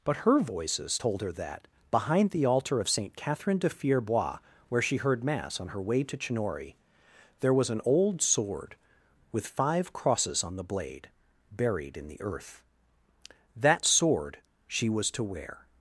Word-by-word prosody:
But 145 0 0
her 245 +6 +5
Voices 80 - -2
told - - -2
her - - -4
that, - - -10 0.2
behind 195 +6 +3
the 165 -7 +1
altar 130 +1 +2
of - - -1
Saint 105 -4 0
Catherine 190 +7 -2
de 175 -2 +1
Fierbois, 125 -7 0 0.3
where 120 0 +1
she 135 +3 +1
heard 130 -2 0
mass 150 +2 -3
on 90 -1 -10
her 100 - -7
way 115 +7 0
to 145 +1 -8
Chinori, 110 -7 -5 0.6
there 130 0 +3
was 130 -2 +3
an 110 -1 -3
old 190 -3 +3
sword, 105 -4 +1 0.6
with - - -3
five 160 +7 -1
crosses - - +2
on 90 +3 -9
the 95 - -8
blade, 95 -8 -8 0.4
buried 105 - -3
in 75 - -12
the 75 - -16
earth. - - -9 0.9
That - - +4
sword 70 -1 +5 0.3
she 115 - -1
was 110 -1 +1
to 120 - -4
wear. 100 -3 -10
125 Hz, 165 wpm, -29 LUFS, 105-145 Hz, 0.9 s, her